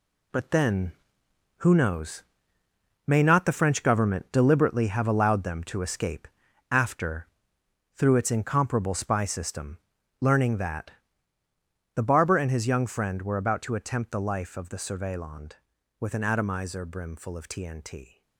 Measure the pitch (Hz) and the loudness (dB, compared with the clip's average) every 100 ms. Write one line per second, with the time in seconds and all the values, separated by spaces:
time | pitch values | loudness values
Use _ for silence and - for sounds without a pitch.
0 | _ _ _ 127 - 160 135 98 90 - | _ _ _ -6 0 2 2 2 -2 -8
1 | _ _ _ _ _ _ 175 175 117 82 | _ _ _ _ _ _ 4 6 4 0
2 | 82 - _ _ _ _ _ _ _ _ | -8 -14 _ _ _ _ _ _ _ _
3 | - 147 151 175 170 - 156 139 135 113 | 2 4 6 6 4 2 0 2 2 2
4 | 107 92 - 131 127 151 147 120 110 110 | 2 0 -2 2 4 4 2 0 -2 -2
5 | 113 107 107 104 90 82 85 101 90 - | 0 2 2 2 -2 -8 -8 -6 -6 -4
6 | 90 76 - _ _ _ _ 127 120 - | -6 -6 -16 _ _ _ _ 0 0 -4
7 | 85 80 - _ _ _ _ _ _ - | -6 -6 -12 _ _ _ _ _ _ 0
8 | 139 123 - 113 104 143 139 117 95 92 | 4 4 2 -2 0 0 2 0 -2 -6
9 | - 107 101 - 87 - 73 80 _ _ | -2 -2 -2 -4 -6 -8 -12 -14 _ _
10 | _ _ 131 139 123 107 90 78 - _ | _ _ 2 4 2 0 -4 -6 -10 _
11 | _ _ _ _ _ _ _ _ _ - | _ _ _ _ _ _ _ _ _ -4
12 | 113 143 165 185 135 127 113 127 120 - | 2 4 4 2 2 0 0 0 -2 -2
13 | 101 95 95 101 104 107 - 110 - 123 | -4 -4 -4 -2 0 -2 -4 -6 -4 -6
14 | 113 107 101 98 87 - 87 101 - 95 | -4 -4 -2 -4 -6 -10 -10 -10 -8 -6
15 | 95 90 80 76 76 - _ _ _ _ | -6 -6 -8 -12 -16 -18 _ _ _ _
16 | 110 110 107 110 101 92 95 95 87 87 | -6 -2 0 0 0 -2 -6 -8 -8 -8
17 | 85 78 - 85 - - 87 80 - 76 | -10 -10 -10 -12 -10 -10 -10 -12 -14 -16
18 | 62 _ _ | -16 _ _